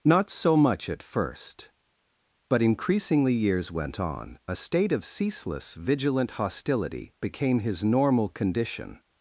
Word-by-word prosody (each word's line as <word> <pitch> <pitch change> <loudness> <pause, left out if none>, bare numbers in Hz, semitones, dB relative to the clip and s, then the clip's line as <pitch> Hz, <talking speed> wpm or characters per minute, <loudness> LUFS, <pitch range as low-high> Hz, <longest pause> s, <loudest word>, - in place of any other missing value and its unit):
Not 180 +6 +5
so 160 -2 +3
much 150 -1 +4
at - - -6
first, - - -6 0.8
but 120 -2 +3
increasingly 145 - +3
years 95 -7 0
went 80 -4 -5
on, - - -6
a 90 - -4
state 175 - 0
of - - 0
ceaseless, 210 +1 -4
vigilant 135 - 0
hostility 60 -2 -3
became 130 -4 0
his 105 -3 -3
normal 120 -1 +3
condition. 110 +4 -3
125 Hz, 130 wpm, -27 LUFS, 105-150 Hz, 0.8 s, Not